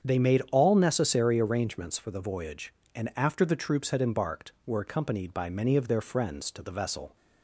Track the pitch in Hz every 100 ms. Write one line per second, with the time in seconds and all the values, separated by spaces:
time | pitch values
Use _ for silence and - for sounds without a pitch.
0 | 131 127 127 131 - 135 165 208 175 -
1 | 156 123 117 117 107 117 117 - 85 -
2 | - 95 98 95 80 73 - _ _ -
3 | 113 - 143 - 175 156 - 147 - 131
4 | 127 110 87 78 - _ - 110 98 160
5 | 147 107 92 90 87 95 117 143 120 113
6 | - 127 110 73 - - - 90 95 -
7 | 69 _ _ _